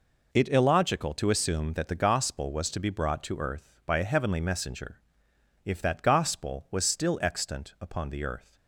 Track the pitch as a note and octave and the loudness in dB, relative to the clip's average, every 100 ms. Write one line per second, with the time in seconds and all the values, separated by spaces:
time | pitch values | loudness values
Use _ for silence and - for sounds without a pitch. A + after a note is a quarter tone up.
0 | _ _ _ B2 A#2+ C3 C3 E3+ F#3 F#2+ | _ _ _ 2 4 6 6 4 2 -2
1 | D2+ D2+ G#2 G#2+ - D#2+ D#2 D#2+ D#2 F2 | -4 0 2 2 2 0 0 -2 -4 2
2 | G#2 A#2+ - - C#2 D2+ D#2+ - G2+ F#2 | 2 2 0 -4 -4 -2 -4 -2 -4 -2
3 | D#2 C#2+ - - C#2+ C#2 _ _ - D#2+ | -2 -2 -4 -4 -4 -6 _ _ -2 0
4 | F#2 D#3 A#2+ E2+ E2+ F#2 - - - - | 2 0 0 0 0 -2 -4 -8 -12 -14
5 | _ _ _ _ _ _ G2+ F#2 F2+ D2+ | _ _ _ _ _ _ -6 -2 -2 2
6 | - D3+ E3 - C#2+ C2+ - F#2+ - - | 4 4 2 -4 -6 -8 -6 -2 0 0
7 | E3 E3 F2 - - C#2 C#2+ _ - - | 0 0 0 -2 -6 -8 -10 _ -8 -6
8 | D2 C#2+ C#2+ B1 _ _ | -4 -4 -4 -6 _ _